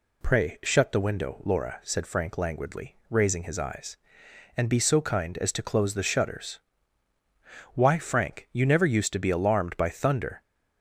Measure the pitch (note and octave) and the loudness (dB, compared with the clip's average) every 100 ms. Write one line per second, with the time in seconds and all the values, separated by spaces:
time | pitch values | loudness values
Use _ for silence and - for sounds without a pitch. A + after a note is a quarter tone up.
0 | _ _ - B2 E2+ - - - C3 A2 | _ _ 2 2 2 -4 2 2 4 2
1 | G2+ G#2 C#2 - - F2+ B1 - - - | 0 -2 -6 -6 0 0 0 -10 -6 -6
2 | E2+ F#2 E2 - E2+ - - - - _ | -2 -4 -4 -4 -4 -4 -8 -10 -14 _
3 | _ A2+ G2+ F2 E2+ D#2+ C#2 - - - | _ 2 2 0 -6 -6 -6 -8 -14 -18
4 | _ - - - - - A#2 A#2+ - D#3 | _ -20 -20 -20 -8 -2 2 2 4 2
5 | D3+ G#2 E2+ F2+ G2 - - A2 G2+ G#2 | 2 -2 -4 -4 -4 -4 0 0 2 0
6 | F#2 - G#2 - - - _ _ _ _ | -2 0 -2 -4 -12 -14 _ _ _ _
7 | _ _ _ _ - - - - B2+ D#3+ | _ _ _ _ -20 -20 -10 4 4 4
8 | - B2+ F2+ - - B2 C3 D#3 F3+ A2 | 0 0 -2 -6 -8 0 4 4 4 2
9 | - G2 F#2+ F2 G2+ G#2+ F2 - E2+ - | 0 -2 0 2 2 2 -2 -2 -2 0
10 | C#3 C3+ C2 - _ _ _ _ | 0 0 -4 -10 _ _ _ _